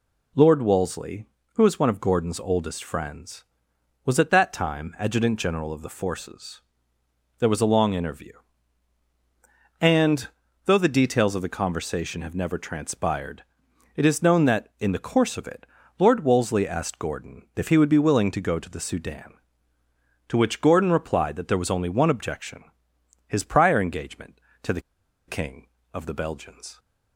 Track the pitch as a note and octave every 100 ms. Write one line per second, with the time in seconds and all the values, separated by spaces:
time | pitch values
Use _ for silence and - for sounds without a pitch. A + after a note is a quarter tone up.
0 | _ _ _ B2 D#3 D3+ A2 F#2+ F2+ -
1 | D#2 F#2+ A2 _ _ - A3 - A#2+ G2
2 | G2 F2+ E2+ E2 F2+ F2+ D#2+ - - F2
3 | D2+ D2+ E2 - _ _ _ _ _ _
4 | - C3 D#3 F#3 - - D#2+ D2 D#2+ -
5 | A2 A#2 A#2 A2 F#2 D#2+ D#2 D2+ D#2 -
6 | F#2+ D#2+ - - - - _ _ _ _
7 | _ _ _ _ A#2 G#2 A2 A2 G#2+ F#2
8 | E2+ D2 - - _ _ _ _ _ _
9 | _ _ _ _ _ _ _ _ E3 D#3+
10 | D#3 D3 - _ _ _ - G3 F3 C3+
11 | B2+ - G#2 G2 F2+ - F#2+ E2 - F2+
12 | E2 - D#2+ F2+ F2 F2 - E2 D2 -
13 | F2+ D2 C#2 D2 _ _ _ _ _ -
14 | D3+ D3 E3+ F3 C#3+ A2 - _ G#2 F2+
15 | - C4 B3 - - - _ _ _ _
16 | G3 B3 D3 B2 A#2+ G#2+ F2 E2+ D#2+ -
17 | E2 C#2+ - - _ - - D#3+ D3 D3+
18 | D3+ C3+ G2+ G#2 F#2 E2+ - - - F2+
19 | E2 C#2+ - _ _ _ _ _ _ _
20 | _ _ _ A#2+ A2+ - D3 F3 F#3+ E3
21 | - F2+ D2+ D2+ E2+ F#2+ F2+ F#2 F2+ G2+
22 | E3 A#2+ - D2 - - - _ _ _
23 | _ _ _ G#2+ - D3 F3 C3 F2+ D2+
24 | - - - _ _ _ - F2 _ _
25 | _ _ _ - D2 C2+ _ _ _ F2+
26 | D#2+ D2 D#2+ D#2+ - - - - _ _
27 | _